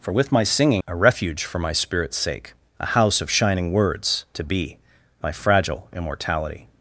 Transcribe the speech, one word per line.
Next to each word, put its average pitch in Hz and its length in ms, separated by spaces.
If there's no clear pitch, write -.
For 98 100
with 120 200
my 117 120
singing 123 440
A 85 60
refuge 87 500
for - 140
my 82 140
spirit's 82 460
sake, - 360
A - 60
house 110 340
of - 120
shining 92 400
words, - 600
to 85 100
be 80 340
My 80 80
fragile 87 600
immortality. 78 760